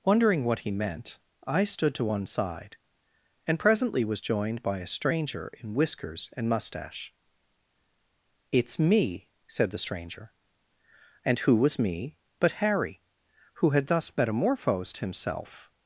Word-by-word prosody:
Wondering 200 Hz, -, +4 dB
what 115 Hz, -1 st, 0 dB
he 105 Hz, -, -5 dB
meant, 100 Hz, -5 st, -6 dB, 0.3 s
I 190 Hz, +5 st, +2 dB
stood 195 Hz, -8 st, +1 dB
to 120 Hz, -, -1 dB
one 105 Hz, -2 st, -2 dB
side; -, -, -2 dB, 0.7 s
and 160 Hz, 0 st, 0 dB
presently 215 Hz, -, +3 dB
was 110 Hz, -2 st, -2 dB
joined 110 Hz, +3 st, -2 dB
by 100 Hz, -1 st, -2 dB
a 90 Hz, -, -10 dB
stranger 155 Hz, -, -1 dB
in 110 Hz, -3 st, -9 dB
whiskers 130 Hz, -, +1 dB
and 115 Hz, -2 st, -3 dB
mustache. 110 Hz, -3 st, -2 dB, 1.4 s
"It's 120 Hz, +1 st, +2 dB
me" 160 Hz, -, +2 dB, 0.2 s
said -, -, +1 dB
the -, -, +4 dB
stranger; 90 Hz, +6 st, -7 dB, 0.9 s
and 125 Hz, -, +2 dB
who 130 Hz, 0 st, +5 dB
was 140 Hz, +7 st, +3 dB
me 115 Hz, -, -3 dB, 0.2 s
but 175 Hz, +4 st, +2 dB
Harry, 190 Hz, -, 0 dB, 0.6 s
who 150 Hz, -3 st, +4 dB
had 140 Hz, -, +3 dB
thus 165 Hz, +2 st, +1 dB
metamorphosed 110 Hz, -, +1 dB
himself? 95 Hz, -3 st, -3 dB
120 Hz, 135 wpm, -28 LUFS, 105-165 Hz, 1.4 s, who